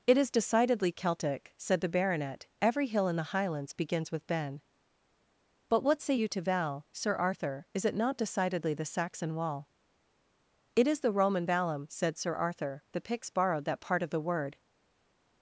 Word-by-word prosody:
"It 250 +1 +9
is 280 -3 +4
decidedly 230 -3 +4
Celtic," 170 -6 -2
said 185 -3 +1
the 185 - 0
Baronet; 170 -7 0
"every 240 +8 +3
hill 210 -5 +2
in 170 -2 0
the 160 -1 -3
Highlands 165 -8 -1
begins 165 0 -2
with 160 -2 -5
Ben." 150 -4 -3 1.1
"But 225 +1 +4
what 295 +2 +4
say 280 - +1
you 225 -4 +2
to 190 0 -3
Val, 165 -6 -1
Sir 205 -2 0
Arthur; 160 -6 -2
is 195 - -2
it 215 - +2
not 250 +5 +1
decidedly 185 -7 0
the 155 +1 -4
Saxon 170 0 -3
wall?" 150 -3 -4 1.0
"It 240 +3 +7
is 300 -1 +2
the 245 - +3
Roman 195 -3 +3
vallum," 165 -5 0
said 170 -4 -1
Sir 170 -3 -1
Arthur; 150 -5 -3
"the 175 - -3
Picts 235 +5 -5
borrowed 180 -5 +1
that - - -1
part 180 -1 0
of 165 - -4
the 165 - 0
word." 150 -3 -2
175 Hz, 180 wpm, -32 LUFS, 160-205 Hz, 1.1 s, It